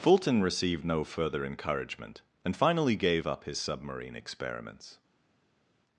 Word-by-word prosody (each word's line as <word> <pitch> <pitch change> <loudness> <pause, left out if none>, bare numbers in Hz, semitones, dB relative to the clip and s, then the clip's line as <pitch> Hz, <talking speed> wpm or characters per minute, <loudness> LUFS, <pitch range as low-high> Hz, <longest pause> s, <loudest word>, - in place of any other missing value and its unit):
Fulton 150 - +6
received 90 -3 +1
no 80 -2 +1
further 70 - -2
encouragement 70 +1 -5 0.2
and 90 - -1
finally 160 - +4
gave 85 -4 +2
up - - -4
his - - -3
submarine 65 -3 -6
experiments. - - -9
85 Hz, 120 wpm, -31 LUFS, 70-115 Hz, 0.2 s, Fulton